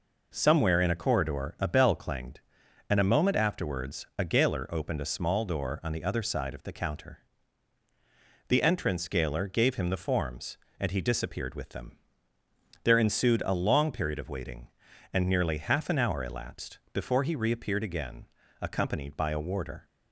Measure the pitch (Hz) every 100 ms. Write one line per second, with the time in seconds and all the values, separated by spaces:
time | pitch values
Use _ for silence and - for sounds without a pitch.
0 | _ _ _ - - 160 107 87 90 85
1 | 135 113 76 71 69 - 95 131 127 90
2 | - 67 62 - _ _ _ _ _ 101
3 | 98 123 190 185 107 - 78 67 67 -
4 | - - 87 123 147 73 - 82 76 76
5 | 71 - 85 101 104 78 65 76 80 80
6 | 92 113 107 78 67 65 - - 82 76
7 | 73 71 _ _ _ _ _ _ _ _
8 | _ _ _ _ _ 127 143 180 113 90
9 | - 92 78 76 95 117 123 - 90 92
10 | - 123 69 62 - - _ _ 92 92
11 | 85 120 - - 65 71 67 64 57 -
12 | _ _ _ _ _ _ _ - 117 117
13 | 110 - 120 113 98 90 92 135 156 -
14 | 78 71 71 67 64 58 58 _ _ -
15 | - 95 92 92 85 78 82 139 - 151
16 | 117 73 62 60 58 - - - _ 98
17 | - 127 139 147 113 117 - 101 104 82
18 | 65 57 55 _ _ _ - - - 78
19 | 69 - 78 76 82 95 - - _ _
20 | _